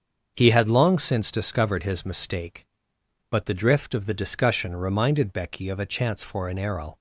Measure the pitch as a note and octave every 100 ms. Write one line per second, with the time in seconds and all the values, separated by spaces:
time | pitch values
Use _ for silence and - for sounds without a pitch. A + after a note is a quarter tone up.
0 | _ _ _ - A#2+ A#2 A2 A#2+ E3+ F3+
1 | - A#2+ G#2 A2+ - - A2+ F#2 G2 F#2
2 | F#2+ F2+ - F2+ E2+ - _ _ _ _
3 | _ _ _ A2 - F#2 A2+ C#3+ - C3
4 | G2+ G2+ G2 - B2 - F#2 F2 F#2+ G2+
5 | B2 D3 G#2+ G2 F2 - F#2+ F#2+ G2+ -
6 | A#2+ G2+ - G2+ F2+ F#2+ G2+ F2+ D#2 -